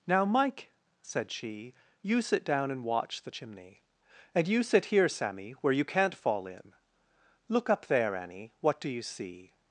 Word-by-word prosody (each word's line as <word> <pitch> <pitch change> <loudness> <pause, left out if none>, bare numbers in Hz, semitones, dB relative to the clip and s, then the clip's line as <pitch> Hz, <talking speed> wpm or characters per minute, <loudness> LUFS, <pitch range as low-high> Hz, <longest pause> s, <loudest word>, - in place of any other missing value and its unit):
"Now, 190 +2 +5
Mike," 260 +5 +1 0.3
said - - -5
she, 115 +2 -8 0.3
"you 230 +4 +2
sit 225 - 0
down 140 -5 0
and 130 -2 -6
watch 115 0 -2
the - - -12
chimney. 95 -2 -14 0.5
And 170 -1 +3
you 230 +4 +3
sit 225 -4 +4
here, 195 -5 +5
Sammy, 100 0 -5
where 140 -2 +3
you 145 +2 +2
can't 190 +3 +2
fall 95 -2 -2
in. 90 -1 -16 0.8
Look 240 +1 +1
up 205 -1 +2
there, 110 -4 +2
Annie. 95 +5 -10
What 150 -2 +2
do 150 - -5
you 120 -3 -5
see?" 90 -2 -10
135 Hz, 180 wpm, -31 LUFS, -, 0.8 s, Now